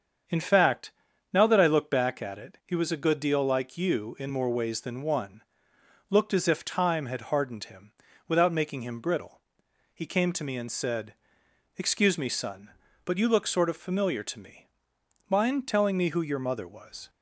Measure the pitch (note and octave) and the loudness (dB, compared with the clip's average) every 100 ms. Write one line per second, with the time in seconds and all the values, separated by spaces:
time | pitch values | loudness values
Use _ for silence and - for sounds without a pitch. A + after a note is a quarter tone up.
0 | _ _ _ E3 - G3 D#3+ B2 - _ | _ _ _ -4 4 6 6 2 -10 _
1 | _ _ _ F3+ A3 A3 E3 D#3 D3 C3 | _ _ _ 4 6 6 6 4 2 2
2 | B2 B2+ G#2 G2+ A#2 _ _ F3 E3 D#3 | 2 -2 -8 -8 -14 _ _ -4 -2 0
3 | D#3+ D3 D3 C#3+ C3+ C3 C3+ - F#3 B2 | 0 0 2 2 2 0 -2 -4 0 0
4 | G#2+ - C#3 C3+ B2+ A#2+ A#2 A2+ B2+ A#2+ | -2 -8 -6 -2 0 0 -2 -4 -8 -6
5 | D3+ C#3+ G2 G2+ _ _ _ _ _ _ | -2 -2 -4 -14 _ _ _ _ _ _
6 | _ G3+ A3+ F#3+ E3+ D#3 - - F3+ D#3+ | _ 2 2 0 2 0 -2 0 0 0
7 | C3 B2 - D3 C3 A2 - F#2+ G#2 _ | -4 -8 -2 -2 -2 -8 -12 -18 -20 _
8 | _ _ _ E3 F3 D#3+ D3+ C#3 A#2+ A#2 | _ _ _ 4 4 2 -2 -4 -8 -6
9 | D3 E3 - _ _ _ _ _ _ _ | -2 -2 -4 _ _ _ _ _ _ _
10 | D#3+ F#3 F3+ F3 C#3+ B2+ A#2+ - C3 A#2 | -2 0 0 -2 -6 -6 -8 -4 -2 -4
11 | G#2+ - _ _ _ _ _ - - - | -6 -16 _ _ _ _ _ -6 -4 2
12 | G3+ E3+ B2+ - A2+ G2 G2+ _ _ _ | 2 2 -4 -4 -6 -10 -18 _ _ _
13 | - F3+ A#3 A3 - F#3 E3+ D#3 - F#3 | -6 0 2 2 0 0 0 -2 -6 -2
14 | F#3+ A#2+ - A2+ F#2 - _ _ _ _ | -2 -2 -6 -12 -16 -20 _ _ _ _
15 | _ _ _ G3 A#3 C#4 C4 G#3 G#3 F#3 | _ _ _ 0 2 -2 0 2 2 2
16 | F3 D#3+ D#3 C#3+ B2+ A#2+ F2 G2 - - | 0 0 -2 -2 -2 -4 -6 -14 -18 -18
17 | - _ | -20 _